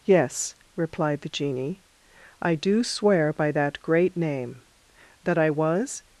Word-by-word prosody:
"Yes," 175 -10 +3 0.2
replied 155 -3 -2
the 165 - -9
genie, 145 +5 -4 0.6
"I 170 -2 +2
do 195 +9 +2
swear 200 -10 +3
by 155 -1 0
that 145 -1 0
great 175 +2 +2
name, 135 -6 -4 0.6
that 175 -1 +1
I 155 -1 +4
was." 160 - 0
160 Hz, 135 wpm, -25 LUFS, 150-180 Hz, 0.6 s, I